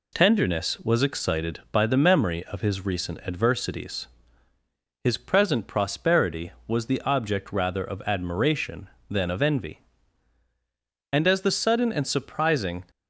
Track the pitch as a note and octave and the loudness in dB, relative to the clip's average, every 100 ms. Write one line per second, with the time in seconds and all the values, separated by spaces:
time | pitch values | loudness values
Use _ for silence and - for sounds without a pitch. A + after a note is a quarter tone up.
0 | _ - F#3 A3 G#2+ E2 - - A2+ A#2 | _ 2 4 4 2 0 -2 -4 0 2
1 | C#3 - - D#2+ E2 - - G#2+ A2 C3 | 2 0 -2 0 -2 -6 -2 0 2 4
2 | D#3+ F3+ F#2+ E2+ - F#2+ G#2+ F#2+ G2 F2+ | 4 4 2 -2 -6 -2 -2 -2 -2 -2
3 | - E2 - F2 A#2 B2+ - E2+ E2 - | -4 -6 -8 0 0 2 -4 -8 -10 -12
4 | - - _ _ _ _ _ _ _ _ | -14 -20 _ _ _ _ _ _ _ _
5 | B2+ A2+ - G3 G3+ C3 - G#2+ G2 - | -2 -2 0 2 4 0 -2 -2 -2 -2
6 | D#3+ E3+ G2 E2 F2 - - A#2 A2+ C3 | 2 4 2 -2 -8 -12 -4 -2 0 -2
7 | C3 C#3 G#2+ G2+ - G2+ F2+ F#2 - G2 | 0 -2 0 -2 -2 -2 0 -2 -4 -6
8 | - G2 F2 F2 C#3 D3 - E2 F#2+ _ | -2 -2 -2 0 0 0 -4 -10 -16 _
9 | _ G2+ F2+ F#2 D3 C#3 E2 - _ _ | _ -2 0 0 0 0 -4 -14 _ _
10 | _ _ _ _ _ _ _ _ _ _ | _ _ _ _ _ _ _ _ _ _
11 | _ C#3+ E3+ F#3+ G3 - - A#3 A#3+ D3+ | _ 0 2 2 0 0 0 2 0 -2
12 | C#3 C#3 - - D#3+ D3 F#2 F2 - _ | -2 -4 -6 -2 0 0 -2 -6 -10 _